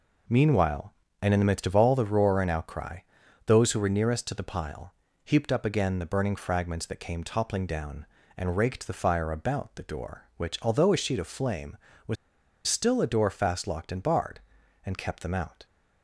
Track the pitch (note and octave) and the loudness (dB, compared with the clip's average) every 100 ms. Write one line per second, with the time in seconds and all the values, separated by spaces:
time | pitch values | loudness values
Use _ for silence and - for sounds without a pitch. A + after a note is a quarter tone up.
0 | _ _ - A#2+ D3+ A2+ D#2+ D2 - _ | _ _ 0 4 6 4 4 0 -10 _
1 | _ _ G2+ G2+ G2+ F#2+ - G2+ A#2+ C3 | _ _ 4 4 4 2 2 4 4 4
2 | G#2 G#2 G2+ F#2+ F#2 D#2+ - D#2+ C#2+ E2 | 2 4 4 4 0 -2 -4 -10 -10 -14
3 | _ _ _ _ - A2 A#2+ A2 G2+ G2 | _ _ _ _ 4 6 6 2 0 2
4 | A2+ A#2+ - - - F2+ D2+ - D#2+ _ | 0 -2 -6 -8 -6 -6 -6 -10 -18 _
5 | _ _ - D3 - B2 A2 G#2 F#2+ F#2 | _ _ 0 0 2 -2 0 0 0 0
6 | E2+ G2 G2+ G2 - F2+ F2 E2+ - F2+ | 0 0 0 -2 0 -2 -2 -6 -8 -10
7 | - E2+ D#2+ A2+ A2+ G2 F2+ D#2 D2+ C#2 | -8 -8 -4 -4 -2 -4 -2 -4 -6 -12
8 | - _ _ - F#2 F2+ B2 - - - | -16 _ _ -6 -2 2 0 -2 -12 -2
9 | G2 E2+ D#2+ D#2+ B2 C#3 - - - D2 | 0 2 0 -2 -2 -4 -6 -14 -10 -10
10 | A#1+ - _ _ E2+ - A2+ A#2 F#3 F3 | -10 -14 _ _ -6 -2 0 4 4 4
11 | - B2 - - C3 F2 C#2+ - _ - | 0 -4 -4 -4 -4 -4 -8 -14 _ -18
12 | - A2+ _ _ _ _ - - A3+ B3+ | -8 -8 _ _ _ _ -4 0 0 2
13 | D3+ A2+ G#2 - F#2+ F2 - D#2+ - F#2 | 0 2 2 2 -2 -2 -6 -6 -6 -4
14 | D3 D#3+ - - - _ _ _ - F#2 | 0 0 0 -12 -20 _ _ _ -8 -6
15 | - - E2+ F#2 E2 _ - _ _ _ | -6 -6 -4 -4 -4 _ -20 _ _ _